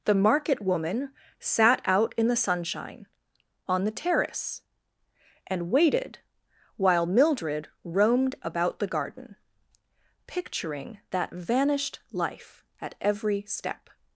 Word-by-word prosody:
The 210 - +4
market 245 +7 +3
woman 190 +8 -1 0.3
sat 225 +3 +5
out 190 +4 +3
in 225 0 +3
the 240 - +2
sunshine 180 -7 -2 0.6
on 185 0 +1
the 210 - 0
terrace, 345 +10 -1 0.9
and 175 -2 -3
waited 340 - +3 0.6
while 180 -3 +3
Mildred 180 - +2 0.2
roamed 230 +9 +3
about 170 +1 -2
the - - -1
garden, - - -5 0.9
picturing 165 - -6
that 185 -1 -1
vanished 275 - 0
life - - -5 0.2
at - - -8
every 205 0 0
step. 205 - -6
205 Hz, 110 wpm, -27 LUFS, 180-255 Hz, 0.9 s, sat